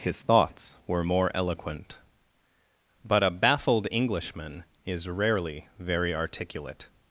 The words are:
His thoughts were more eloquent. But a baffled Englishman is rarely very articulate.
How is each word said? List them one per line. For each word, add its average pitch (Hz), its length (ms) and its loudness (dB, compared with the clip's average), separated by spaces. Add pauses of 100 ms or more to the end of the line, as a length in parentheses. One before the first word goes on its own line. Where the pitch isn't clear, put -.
His - 220 -4
thoughts - 640 4
were 87 160 0
more 90 320 2
eloquent. 85 640 -4 (1040)
But 104 160 4
a 95 80 4
baffled 113 640 2
Englishman 85 720 -4 (200)
is 87 240 -6
rarely 90 600 -2 (100)
very 87 340 0
articulate. 80 760 -8 (220)